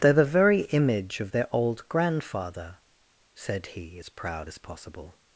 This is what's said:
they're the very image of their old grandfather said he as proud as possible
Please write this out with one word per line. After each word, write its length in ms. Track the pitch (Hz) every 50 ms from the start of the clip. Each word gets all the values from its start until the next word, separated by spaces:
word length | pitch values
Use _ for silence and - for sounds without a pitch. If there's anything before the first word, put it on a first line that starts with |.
they're 120 | - 143 143
the 120 | 151 147
very 360 | 139 156 180 196 208 208 196 - -
image 480 | - 147 147 131 113 104 95 95 - -
of 120 | 110 95
their 160 | - 117 123 -
old 360 | - 120 117 117 117 113 -
grandfather 880 | _ - 165 170 170 160 156 - - - 101 92 90 90 87 82 82 92 _ _ _ _ _ _ _ _ _ _ _ _
said 320 | - - - 101 95 87
he 320 | - - 92 87 80 87
as 100 | 90 82
proud 420 | - _ - - 90 82 80 76
as 120 | 78 - -
possible 580 | - - - - - - 85 87 71 85 85 _ _ _ _